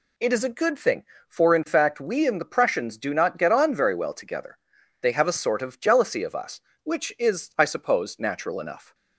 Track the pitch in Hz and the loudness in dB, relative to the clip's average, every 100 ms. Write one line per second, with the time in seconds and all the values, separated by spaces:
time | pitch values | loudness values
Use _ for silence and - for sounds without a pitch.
0 | _ _ 233 233 247 233 330 294 - 78 | _ _ 0 0 -2 -2 -2 0 0 0
1 | _ - _ - 170 165 156 160 151 147 | _ -20 _ 2 4 4 4 2 2 0
2 | 143 262 302 196 - - 240 160 120 107 | -6 -2 0 -2 -2 2 2 0 -6 -6
3 | 139 147 175 - 175 240 311 196 113 87 | -4 0 0 2 2 4 2 2 0 0
4 | 78 - - 78 - - _ _ _ _ | -4 -6 -10 -10 -10 -20 _ _ _ _
5 | 123 120 160 - 123 107 131 - 208 247 | -2 2 0 0 -2 -2 -6 -2 4 4
6 | 214 110 90 69 - - _ _ - 320 | 2 -2 -6 -6 -10 -16 _ _ -8 -6
7 | - - 233 180 - - 147 160 - 101 | -6 -2 -2 -2 -6 0 0 0 -2 -2
8 | 104 - 110 87 - 87 78 69 - _ | -2 -6 -6 -6 -8 -8 -8 -12 -18 _
9 | _ | _